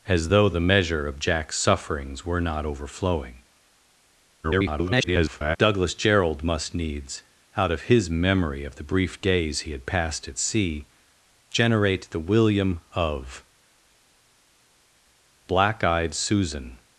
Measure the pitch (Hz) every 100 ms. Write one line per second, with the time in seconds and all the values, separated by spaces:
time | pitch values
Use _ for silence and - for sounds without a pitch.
0 | - 87 82 101 104 85 87 98 82 80
1 | 73 69 90 80 76 - - 92 - 76
2 | 69 69 87 87 85 78 76 71 73 -
3 | 92 82 65 60 _ _ _ _ _ _
4 | _ _ _ _ 78 92 95 76 87 123
5 | 101 87 78 - 76 85 107 98 90 -
6 | 110 104 87 76 82 80 - 87 80 71
7 | 69 - _ _ _ - 92 80 - 120
8 | 90 82 90 98 82 69 71 - 78 95
9 | 90 - 98 90 80 73 78 71 - 92
10 | 80 78 - 67 - 113 92 76 - _
11 | _ _ _ _ _ - 117 110 101 92
12 | - 85 80 110 110 101 95 82 _ 95
13 | 80 73 65 - _ _ _ _ _ _
14 | _ _ _ _ _ _ _ _ _ _
15 | _ _ _ _ - 92 101 110 90 85
16 | 82 - - 104 87 73 64 64 _